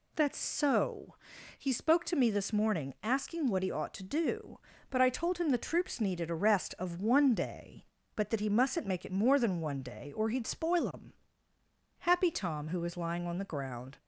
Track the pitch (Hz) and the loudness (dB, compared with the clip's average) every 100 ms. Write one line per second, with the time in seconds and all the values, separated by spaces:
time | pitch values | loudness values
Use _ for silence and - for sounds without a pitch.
0 | _ - 294 - - - 285 233 135 82 | _ 0 0 0 -8 0 2 4 2 -4
1 | 71 - - - - - 269 247 - 339 | -12 -18 -20 -18 -18 -6 -4 -2 2 2
2 | - 294 240 202 - 208 220 196 135 - | 2 2 2 2 0 0 2 0 -4 -6
3 | 214 269 - 339 277 190 185 131 147 - | -2 -2 -2 -2 0 2 0 -2 -4 -6
4 | 190 302 311 - - - - - - 254 | -4 0 0 -2 -6 -18 -20 -20 -4 2
5 | 254 254 339 339 330 247 - 339 359 - | 2 2 -2 0 2 0 2 -2 -2 -2
6 | 202 175 160 165 208 202 - - 185 170 | -2 0 -2 2 4 4 0 -6 -6 -2
7 | 208 262 285 208 127 82 - - - _ | 4 6 6 4 0 -6 -14 -18 -20 _
8 | _ - - 208 208 208 262 339 202 185 | _ -4 -2 0 2 2 2 0 -2 -4
9 | - 185 226 277 233 175 160 139 131 107 | -2 0 4 4 2 0 -2 -4 -6 -8
10 | 135 175 220 247 226 - 320 349 226 - | -8 -2 -2 -2 -4 -4 0 2 0 -6
11 | - - _ _ _ _ _ _ _ _ | -16 -20 _ _ _ _ _ _ _ _
12 | - 349 359 - 180 151 151 175 170 175 | 0 4 2 0 -4 -4 -2 -2 -2 -2
13 | 170 175 175 175 196 143 135 120 131 135 | -2 -2 -2 -4 -2 -4 -4 -6 -8 -12